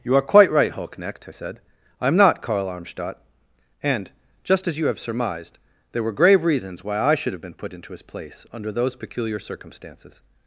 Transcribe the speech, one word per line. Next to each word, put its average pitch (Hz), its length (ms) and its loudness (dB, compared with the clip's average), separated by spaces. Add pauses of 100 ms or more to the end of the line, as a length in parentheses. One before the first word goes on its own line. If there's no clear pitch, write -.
"You 123 120 2
are 139 80 6
quite 202 260 8
right, 127 220 2
Holknecht," - 560 -10
I - 40 -14
said; 90 300 -10 (420)
"I 123 60 -2
am 143 80 2
not 185 260 4
Karl 98 280 -2
Armstadt; 90 500 -8 (640)
and, 120 300 -4 (320)
just 185 240 0
as 147 100 -4
you 156 80 0
have 120 140 -2
surmised, 104 580 -6 (320)
there 120 140 -2
were 110 160 -4
grave 180 240 6
reasons 101 400 -2
why 104 160 -2
I 139 160 4
should 127 160 -4
have 87 100 -8
been 87 180 -14
put 90 140 -8
into 87 180 -14
his 90 100 -14
place - 500 -12
under 107 180 -6
those 120 240 -2
peculiar 110 460 -6
circumstances. - 840 -14 (240)